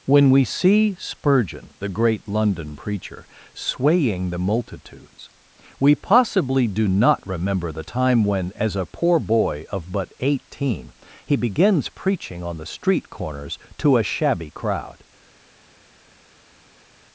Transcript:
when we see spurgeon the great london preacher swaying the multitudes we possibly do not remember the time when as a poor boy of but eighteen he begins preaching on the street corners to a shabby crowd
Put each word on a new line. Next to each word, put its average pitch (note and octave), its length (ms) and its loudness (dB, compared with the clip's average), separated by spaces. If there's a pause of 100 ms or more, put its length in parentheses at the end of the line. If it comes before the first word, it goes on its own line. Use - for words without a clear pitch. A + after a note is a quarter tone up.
when C#3+ 260 6
we C3+ 140 6
see G#3 520 2
spurgeon B2 800 -2
the G2+ 100 -6
great A2 400 0
london G2 480 -2
preacher - 540 -8 (260)
swaying B2 760 0
the F2 100 -4
multitudes F#2 880 -6 (480)
we C#3+ 160 4
possibly C#3 720 2
do G#2 200 0
not A2 400 2
remember F2+ 440 -2
the D#2+ 120 -8
time B2+ 420 0
when G2 300 0
as G2+ 220 -2
a G2 100 -2
poor E3+ 340 0
boy F#2+ 520 0
of F2+ 200 -6
but F#2+ 280 -4
eighteen B2+ 720 -4 (340)
he C#3+ 120 0
begins C3+ 500 2
preaching F#2 560 -6
on E2+ 140 -6
the D#2 80 -10
street - 440 -2
corners D2 480 -8 (200)
to C#3 180 4
a A2+ 80 2
shabby G2 460 -2
crowd - 560 -6 (2000)